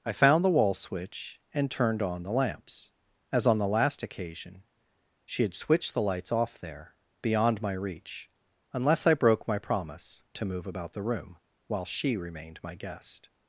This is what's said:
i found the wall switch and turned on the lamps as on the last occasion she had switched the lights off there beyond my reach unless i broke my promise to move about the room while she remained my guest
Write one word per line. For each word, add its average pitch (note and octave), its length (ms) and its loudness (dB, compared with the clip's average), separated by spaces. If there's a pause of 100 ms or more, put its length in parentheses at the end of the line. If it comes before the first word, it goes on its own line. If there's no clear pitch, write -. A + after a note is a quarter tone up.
i A2+ 100 -4
found D3+ 300 6
the F#3+ 60 4
wall A#2 240 6
switch - 640 -8 (140)
and C#3 160 0
turned A2+ 320 0
on F2+ 220 -2
the F#2 80 -6
lamps - 600 -2 (400)
as B2 140 2
on A2+ 140 6
the G2+ 80 0
last A2+ 360 2
occasion F#2 600 -10 (640)
she - 180 -2
had G2+ 100 0
switched - 400 0
the A#2+ 80 0
lights F#2 300 -2
off A#2 280 0
there D#2 360 -14 (260)
beyond A2 400 2
my G2+ 120 -2
reach F#2 560 -8 (440)
unless C3+ 320 2
i E3 80 8
broke A2+ 340 4
my G#2 120 -2
promise E2+ 640 -4 (120)
to A2+ 100 -4
move F#2 220 -4
about F2 260 -8
the G2+ 100 -6
room F2 360 -4 (280)
while G2 180 -4
she B2+ 320 -2
remained E2 460 -10
my E2+ 120 -10
guest - 540 -10 (200)